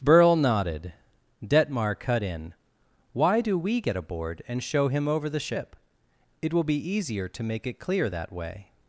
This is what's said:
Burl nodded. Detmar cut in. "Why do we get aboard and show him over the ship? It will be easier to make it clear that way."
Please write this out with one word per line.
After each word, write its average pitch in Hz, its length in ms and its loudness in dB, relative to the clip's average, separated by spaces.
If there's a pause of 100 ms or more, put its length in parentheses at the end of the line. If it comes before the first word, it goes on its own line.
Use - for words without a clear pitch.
Burl 170 340 8
nodded. 95 580 0 (520)
Detmar 127 480 2
cut 117 300 -2
in. 85 320 -8 (580)
"Why 175 260 2
do 214 180 -2
we 214 240 -2
get 113 140 -2
aboard 82 520 -6
and 120 160 -6
show 143 240 0
him 147 200 -2
over 151 220 -2
the 147 100 -4
ship? - 360 -6 (680)
It 156 120 -2
will 165 100 2
be 151 120 0
easier 151 520 -4
to - 160 -8
make 110 240 -4
it - 120 -8
clear 180 300 -2
that 85 240 -6
way." 87 380 -10 (180)